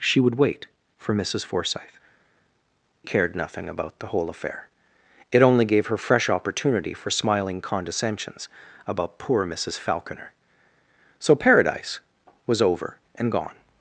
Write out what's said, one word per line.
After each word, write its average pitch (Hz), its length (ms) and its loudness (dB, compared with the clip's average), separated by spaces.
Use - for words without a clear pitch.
She - 160 2
would 123 160 4
wait. 131 300 0
For - 180 -2
Missus 101 280 -2
Forsyth, - 560 -6
cared 87 340 -2
nothing 85 320 -8
about 82 300 -8
the 107 100 -12
whole 87 220 -2
affair. - 400 -10
It 123 100 6
only 127 240 8
gave 107 220 2
her 110 100 -2
fresh - 320 2
opportunity 95 640 -2
for - 160 -10
smiling 98 500 -2
condescensions 98 920 -6
about 90 300 -6
'poor 110 280 0
Missus 82 320 -8
Falconer.' - 560 -6
So - 160 6
Paradise 107 640 2
was 113 160 2
over 90 340 0
and 117 160 -2
gone. 82 240 -4